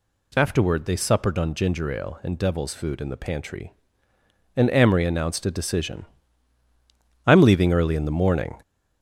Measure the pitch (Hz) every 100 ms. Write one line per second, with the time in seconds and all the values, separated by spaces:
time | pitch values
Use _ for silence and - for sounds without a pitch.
0 | _ _ _ - 139 - 92 82 76 90
1 | - 107 104 87 82 76 95 85 76 58
2 | 50 78 90 85 95 82 67 - 80 69
3 | 71 65 - 76 - - - _ _ _
4 | _ _ _ _ _ - 123 135 117 92
5 | 85 82 80 - 101 87 - 90 78 -
6 | - _ _ _ _ _ _ _ _ _
7 | _ _ - 170 131 90 87 85 80 80
8 | 76 78 92 82 50 - _ _ _ _